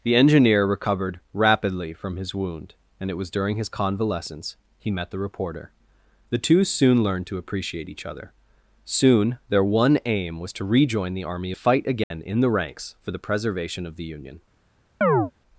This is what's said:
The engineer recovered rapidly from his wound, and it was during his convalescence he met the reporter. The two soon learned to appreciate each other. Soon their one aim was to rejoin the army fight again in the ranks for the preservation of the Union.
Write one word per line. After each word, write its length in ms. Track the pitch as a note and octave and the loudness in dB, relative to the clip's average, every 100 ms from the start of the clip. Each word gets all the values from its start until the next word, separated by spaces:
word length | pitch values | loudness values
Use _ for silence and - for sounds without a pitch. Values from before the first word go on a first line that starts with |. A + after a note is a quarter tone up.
The 120 | A#2 | 2
engineer 500 | A#2+ C#3 D3 A#2+ G#2 | 6 6 8 6 6
recovered 540 | G2 G2+ A2+ G2 F#2 F2+ _ | 2 0 -2 -2 -2 -6 _
rapidly 600 | G2 A2 A2 G2+ F#2 E2 | 2 4 4 0 -4 -6
from 240 | E2 F#2+ F2+ | -8 -8 -6
his 160 | F#2 | -6
wound, 400 | G2 F#2 D#2+ - - _ _ | -4 -4 -6 -12 -20 _ _
and 120 | F#2+ | -6
it 60 | F2 | -6
was 120 | F#2 | -4
during 280 | G2+ G2 G#2+ | -2 -2 -2
his 120 | G#2+ | -6
convalescence 840 | - G2 G2 A2 F2 - D2+ - - _ _ | -2 -2 0 -2 -2 -8 -12 -12 -14 _ _
he 100 | A2+ | -4
met 220 | F#2 F2 | -4 -4
the 80 | F#2+ | -6
reporter. 520 | G2 - F2+ D#2+ - _ _ _ _ _ _ | -8 -6 -6 -6 -14 _ _ _ _ _ _
The 80 | A#2+ | -4
two 240 | - F3 | 0 0
soon 400 | G3 - C3 B2 | 0 4 4 4
learned 240 | G#2 F#2 F2+ | 2 -2 -4
to 100 | F#2+ | -8
appreciate 520 | - G2 F#2 E2 D#2+ | -6 -6 -6 -10 -10
each 160 | D#2+ | -12
other. 280 | - D2 - _ _ _ _ _ | -12 -12 -16 _ _ _ _ _
Soon 540 | - - C3 A#2 A2 B2+ _ | -8 2 6 6 4 -2 _
their 140 | G2+ | 2
one 360 | G2 A2 B2+ D3 A#2+ | 2 4 4 4 2
aim 320 | G#2 F2 E2 | -2 -4 -8
was 140 | F2+ | -10
to 120 | - | -8
rejoin 480 | G2 A#2+ C#3+ A2 F2+ | 2 4 4 2 -2
the 100 | F#2 | -4
army 280 | E2 F2+ F#2 F#2+ | -6 -6 -6 0
fight 300 | A#2+ C3+ - | 2 2 0
again 360 | A#2 G#2+ E2 | -4 -4 -6
in 160 | D#2+ G#2+ | -4 0
the 100 | B2+ | 2
ranks 460 | G#2 D#2+ - - _ | 0 -4 -10 -18 _
for 100 | - | -10
the 60 | F#2 | -10
preservation 680 | - G#2 A2 F#2 E2+ - F2 | -4 -4 -2 -4 -6 -8 -10
of 100 | D#2+ | -8
the 80 | |
Union. 360 | E2 D2+ C2+ - _ _ _ _ _ _ - G4+ C#4+ _ _ | -10 -10 -14 -18 _ _ _ _ _ _ 2 2 0 _ _